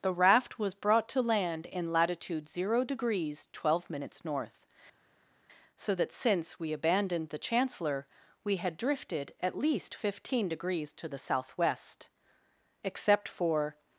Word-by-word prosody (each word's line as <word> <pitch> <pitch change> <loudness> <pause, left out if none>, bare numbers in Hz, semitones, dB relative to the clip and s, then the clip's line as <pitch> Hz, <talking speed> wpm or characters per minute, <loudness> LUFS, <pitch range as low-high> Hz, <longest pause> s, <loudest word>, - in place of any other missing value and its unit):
The 190 -1 +1
raft 190 +7 +6
was 205 -4 -1
brought 215 +3 +4
to 260 +2 +2
land 185 -9 +1
in 170 -2 -4
latitude 165 -2 +1
zero 215 +9 +1
degrees 225 - -2
twelve 165 +2 +1
minutes 145 +1 -8
north, 145 -4 -5 1.1
so 200 - -1
that 180 - 0
since 195 -10 0
we 160 -2 -4
abandoned 165 0 +1
the 150 - -5
Chancellor 180 - 0 0.4
we 205 -1 +1
had 175 -2 -3
drifted 210 - -2
at 185 - -1
least 305 +1 0
fifteen 205 0 -1
degrees 165 -2 -3
to 160 - -8
the 140 -3 -8
southwest. 130 0 -2 0.7
Except 205 0 +3
for 155 -3 0
180 Hz, 135 wpm, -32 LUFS, 160-210 Hz, 1.1 s, raft